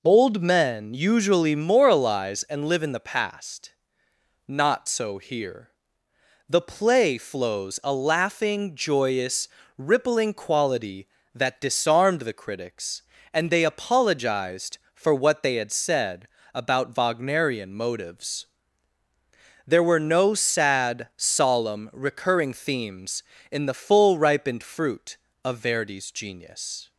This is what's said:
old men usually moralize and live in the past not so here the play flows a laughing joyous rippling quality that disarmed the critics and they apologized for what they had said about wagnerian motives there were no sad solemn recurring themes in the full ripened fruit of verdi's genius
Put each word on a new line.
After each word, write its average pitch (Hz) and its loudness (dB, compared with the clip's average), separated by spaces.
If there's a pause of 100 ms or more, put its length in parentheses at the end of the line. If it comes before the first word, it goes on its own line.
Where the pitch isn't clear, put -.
old 214 6
men 127 2
usually 180 2
moralize 147 4
and 147 -6
live 165 0
in 151 -4
the 117 -8
past - -6 (720)
not 143 0
so 104 -4
here 110 -10 (800)
the 170 2
play 208 2
flows 107 -4
a 139 0
laughing 185 -2
joyous 131 0 (300)
rippling 220 0
quality 123 -2 (260)
that 131 -2
disarmed 160 2
the 110 -6
critics - -12 (280)
and 160 0
they 170 4
apologized 120 0 (140)
for - 2
what 147 2
they 131 0
had 107 -4
said 107 -2 (260)
about 123 -2
wagnerian 120 -2
motives 107 -8 (1200)
there 170 4
were 170 2
no 175 2
sad 131 0
solemn 113 0
recurring 143 -2
themes 104 -8 (300)
in 147 -4
the 131 -2
full 208 4
ripened 143 0
fruit - -6 (260)
of 127 -6
verdi's 110 -4
genius - -14 (100)